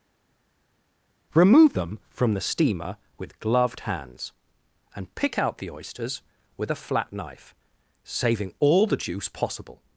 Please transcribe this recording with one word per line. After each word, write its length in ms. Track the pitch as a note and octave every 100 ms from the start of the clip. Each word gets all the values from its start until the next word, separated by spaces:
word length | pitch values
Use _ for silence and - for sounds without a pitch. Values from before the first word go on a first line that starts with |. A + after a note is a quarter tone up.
| _ _ _ _ _ _ _ _ _ _ _ _ _ D#3+
Remove 400 | F#3 C#4 D#4+
them 260 | - E2+ G#2+ _
from 220 | - A#2+ G2+
the 60 |
steamer 540 | - - D3 F2+ E2 G2+ _ _
with 200 | F#2 -
gloved 400 | A2 B2 B2 -
hands, 500 | - F2 C2 B1 - _ _ _ _ _ _ -
and 180 | F#2
pick 240 | - C#4 A3
out 200 | C3+ -
the 120 | F#2
oysters 520 | D2+ - - B2 - _ _ _ -
with 160 | G#2+
a 40 | D3
flat 360 | - B2+ -
knife, 420 | G2+ D#2 C#2 - _ _ _ _ _
saving 520 | - - A#2+ G#2+ F#2+ _
all 280 | C#3+ F3+ G#3
the 100 | C#3
juice 300 | - F#2 -
possible. 540 | - A#2 - - - _